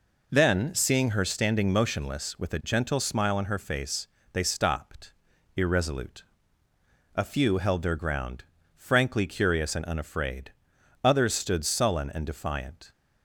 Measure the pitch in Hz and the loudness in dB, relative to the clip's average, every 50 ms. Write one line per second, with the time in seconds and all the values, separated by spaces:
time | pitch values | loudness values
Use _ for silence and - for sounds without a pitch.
0 | _ _ _ _ _ _ 120 135 156 135 98 90 117 160 - - - - 135 131 | _ _ _ _ _ _ 4 4 6 6 4 2 0 -2 -2 -2 0 2 2 2
1 | 131 120 104 107 92 - - - 113 107 110 107 101 98 92 107 117 - - - | 2 2 2 0 0 -2 0 0 0 0 2 2 2 4 4 2 2 2 -2 -4
2 | 71 67 69 69 - - - - 95 85 - 80 - - 107 113 127 - 151 135 | -6 -6 -6 -8 -8 -10 -8 -8 -8 -6 -6 -6 -4 -2 -2 -2 0 0 -2 -2
3 | - - - 110 104 104 101 101 98 92 107 95 - - 78 69 69 - - - | -2 -2 -2 0 0 0 0 0 -2 -2 -4 -6 -4 -6 -6 -6 -4 -6 -6 -8
4 | - _ _ _ _ _ - 90 90 - - - - 87 71 - - _ - - | -8 _ _ _ _ _ -4 -2 -2 -2 0 2 2 2 2 0 -6 _ -20 -20
5 | - - _ _ _ _ _ _ _ _ _ - 92 87 90 90 82 78 71 65 | -20 -20 _ _ _ _ _ _ _ _ _ 0 2 2 2 2 2 0 -4 -6
6 | 62 - _ - - _ _ _ _ _ _ _ _ _ _ _ _ _ _ _ | -8 -10 _ -20 -20 _ _ _ _ _ _ _ _ _ _ _ _ _ _ _
7 | _ _ _ 98 98 - - 143 143 110 95 92 87 107 92 90 82 87 82 78 | _ _ _ -4 -4 -2 0 2 4 4 4 2 2 2 0 2 0 -2 -2 0
8 | 85 80 71 69 65 62 62 62 - _ _ _ _ _ _ _ - - 131 123 | -2 -2 -2 -2 -4 -6 -10 -12 -16 _ _ _ _ _ _ _ -2 2 4 4
9 | 127 123 - 117 98 87 - - 107 92 85 80 78 78 - 85 80 85 82 78 | 4 4 2 0 0 0 0 0 2 2 2 2 0 -2 -4 -6 -4 -4 -4 -4
10 | 78 - - 82 73 65 64 65 64 - _ _ _ _ _ _ _ _ _ _ | -6 -6 -4 -4 -4 -4 -6 -8 -12 -16 _ _ _ _ _ _ _ _ _ _
11 | - 127 139 135 123 110 - - - - 92 82 78 - - - 127 110 90 78 | 2 4 4 6 4 2 2 -2 -2 0 -2 0 0 -2 0 2 2 2 2 0
12 | 71 69 - 80 78 71 76 - - 82 73 69 64 67 78 _ - - _ _ | -4 -4 -6 -6 -6 -6 -6 -6 -6 -4 -4 -4 -6 -8 -14 _ -20 -20 _ _
13 | _ _ _ _ | _ _ _ _